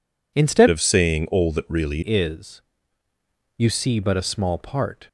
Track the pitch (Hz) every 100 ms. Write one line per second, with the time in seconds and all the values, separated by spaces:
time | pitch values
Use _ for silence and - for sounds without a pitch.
0 | _ _ _ 139 151 - 233 80 - 98
1 | 85 78 82 95 82 78 - 82 76 73
2 | 87 107 82 80 - - _ _ _ _
3 | _ _ _ _ _ - 117 - 139 113
4 | 101 92 - - 92 87 - 139 104 -
5 | -